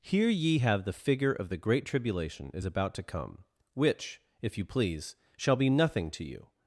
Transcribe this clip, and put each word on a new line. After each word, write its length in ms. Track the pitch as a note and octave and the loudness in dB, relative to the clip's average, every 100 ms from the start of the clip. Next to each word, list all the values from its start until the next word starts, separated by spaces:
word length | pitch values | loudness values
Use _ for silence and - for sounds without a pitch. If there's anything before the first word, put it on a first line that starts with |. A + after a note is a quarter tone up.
Here 280 | - F#3+ A3+ | 2 2 4
ye 300 | G3+ D#3+ D#3 | 2 4 4
have 260 | A#2+ G2+ | 4 2
the 80 | F#2+ | 0
figure 400 | - - C3 C#3 | -2 0 2 2
of 180 | - F#2 | 0 -4
the 80 | F2+ | -4
great 280 | G#2+ B2+ - | 0 0 0
tribulation 640 | C#3 A#2+ F#2 D#2+ - C#2 | -2 -2 -2 -4 -8 -10
is 120 | F2+ | -6
about 300 | F#2+ G2 F#2+ | -4 -2 -2
to 80 | - | -6
come; 420 | - E2 A1 - - _ _ | -8 -8 -8 -14 -20 _ _
which, 480 | C3 D3 - - - _ _ | 0 0 0 -8 -14 _ _
if 140 | A#2 - | -8 -6
you 80 | |
please, 520 | F#2 C3+ G2+ D#2 - - _ - | -4 0 0 -2 -10 -18 _ -4
shall 200 | - C3 | 0 4
be 120 | C3+ | 4
nothing 420 | C#3 D#3+ - D#2+ | 4 2 0 -4
to 120 | - | -8
you. 260 | D#2 - - _ | -10 -12 -16 _